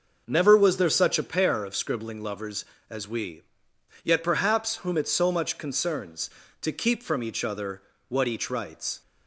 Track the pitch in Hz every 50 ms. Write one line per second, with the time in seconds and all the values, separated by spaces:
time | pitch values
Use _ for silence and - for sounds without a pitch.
0 | _ _ _ _ _ - 127 165 180 208 214 214 202 190 160 - 185 160 - -
1 | 185 165 - - 131 - - 180 190 170 131 110 104 98 - - - - 127 110
2 | 110 113 110 107 107 107 101 98 107 107 101 - - - - _ _ _ 113 110
3 | 101 101 113 117 107 90 80 78 _ _ _ _ _ _ _ _ _ _ - -
4 | _ 156 165 160 - 175 160 135 175 208 220 220 220 - - - - 180 180 160
5 | 143 - - - 175 180 180 170 156 - - - - 143 127 - - 175 160 131
6 | 104 85 82 - - - - - - - _ _ - 156 151 - - 233 240 240
7 | - - 156 127 117 113 107 - - 113 104 104 104 98 95 95 _ _ _ _
8 | _ _ 123 135 131 127 117 104 - - 127 120 104 80 80 - - - - -
9 | _ _ _ _ _